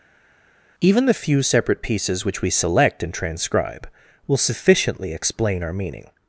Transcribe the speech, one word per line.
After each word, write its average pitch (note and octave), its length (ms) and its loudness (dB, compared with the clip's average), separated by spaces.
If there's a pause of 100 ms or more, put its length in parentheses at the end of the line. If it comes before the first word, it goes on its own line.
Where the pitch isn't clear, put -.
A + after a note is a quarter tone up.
(800)
Even G#3 280 4
the A#3+ 80 4
few C#3+ 260 2
separate A#2+ 420 2
pieces G2 440 -2
which - 180 -2
we F#2+ 80 0
select F#2+ 500 2
and E2 120 -6
transcribe D#2+ 720 -4 (400)
will C#3 100 2
sufficiently A#2 760 0
explain F#2 500 -2
our E2 100 -6
meaning. E2+ 380 -8 (180)